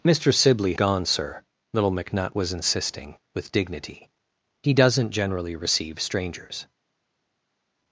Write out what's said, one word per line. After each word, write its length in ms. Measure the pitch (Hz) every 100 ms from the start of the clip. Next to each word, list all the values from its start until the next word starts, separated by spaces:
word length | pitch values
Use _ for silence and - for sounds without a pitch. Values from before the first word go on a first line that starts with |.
"Mister 280 | 170 156 147
Sibley 420 | 127 135 113 98
gone, 320 | 82 101 95
sir," 400 | 87 - 73 - _ _ _
little 200 | 113 101
McNutt 420 | 90 85 98 92
was 180 | 101 87
insisting, 640 | 90 - 95 - - 73 - _
with 200 | - -
dignity. 560 | 104 90 82 - - - _ _ _ _ _
"He 120 | 147
doesn't 380 | 135 127 123 113
generally 440 | 104 98 92 87
receive 460 | 82 85 - 80 78
strangers. 680 | - 101 90 - - - - _ _ _ _ _ _ _ _ _ _ _ _